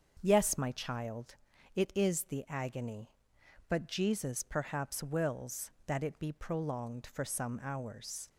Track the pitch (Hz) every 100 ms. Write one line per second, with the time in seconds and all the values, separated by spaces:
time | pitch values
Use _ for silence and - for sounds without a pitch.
0 | _ - 185 208 202 - 131 - - 120
1 | 117 113 131 - - - - - 190 202
2 | 196 170 - 139 - 139 127 127 120 107
3 | 110 _ _ - - - - 170 - -
4 | 196 214 139 123 - 151 - 147 139 -
5 | 143 160 160 123 127 - - - - 139
6 | 147 - 151 147 - 165 156 123 117 120
7 | - - 135 - 123 120 135 139 120 -
8 | - - -